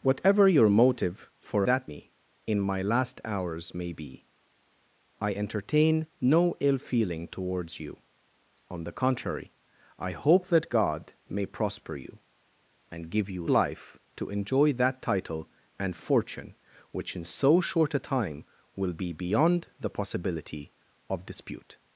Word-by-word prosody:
Whatever 195 +10 +5
your 145 - +7
motive 105 -3 +3
for 105 -2 -1
that 125 +4 +2
me 75 - -13 0.3
in 105 -2 +1
my 95 -1 -1
last 120 +6 0
hours 90 -6 -4
may 85 -1 -5
be, 75 -4 -12 1.0
I 105 -1 0
entertain 150 +11 +2
no 165 +7 +4
ill 140 -1 +3
feeling 90 -11 -2
towards 90 -3 -5
you: - - -10 0.7
on 85 -2 -8
the 85 - -6
contrary, 130 +5 -2 0.5
I 95 - -3
hope 175 - +4
that 165 -4 +3
God 100 -10 0 0.2
may 100 +3 -2
prosper - - -4
you, - - -13 0.7
and 85 -1 -10
give 105 +2 -1
you 90 -3 -6
life - - +1 0.2
to - - -5
enjoy 130 +9 +2
that 130 +1 +1
title 80 -7 -2 0.3
and 95 -3 -3
fortune - - -1 0.4
which - - -6
in 85 - -6
so 140 - +4
short 160 -3 +1
a 140 - -1
time 95 - -2 0.3
will 95 -2 -1
be 85 +1 -5
beyond 145 - +2
the - - -5
possibility 80 -4 -4 0.3
of - - -4
dispute. - - -10
105 Hz, 140 wpm, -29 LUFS, 90-135 Hz, 1.0 s, your